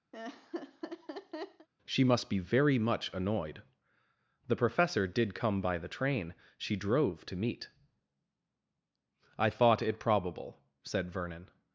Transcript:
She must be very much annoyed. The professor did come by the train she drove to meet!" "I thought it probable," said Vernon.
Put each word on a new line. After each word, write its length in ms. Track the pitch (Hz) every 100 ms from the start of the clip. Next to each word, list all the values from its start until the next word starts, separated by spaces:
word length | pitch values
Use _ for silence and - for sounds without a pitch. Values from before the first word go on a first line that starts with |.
| _ 226 226 - - 320 269 _ 320 330 - 294 - 311 330 _ - _
She 200 | - -
must 240 | 127 120 -
be 100 | 98
very 400 | 87 120 147 131
much 340 | 113 107 -
annoyed. 500 | 92 92 107 78 - - _ _ _ _ _ _ _ -
The 100 | 117
professor 500 | 117 - 175 - 95
did 280 | 117 113
come 260 | - 113 98
by 180 | 92 87
the 100 | 85
train 460 | - 135 131 85 - - _
she 180 | - 101
drove 480 | 98 131 127 85
to 120 | - 90
meet!" 340 | 117 - - _ _ _ _ _ _ _ _ _ _ _ _ _ _ _ _ -
"I 100 | 107
thought 320 | - 120 110
it 180 | 110 107
probable," 600 | 123 107 90 85 - - _ _
said 280 | - 98 90
Vernon. 380 | 92 87 82 98 _ _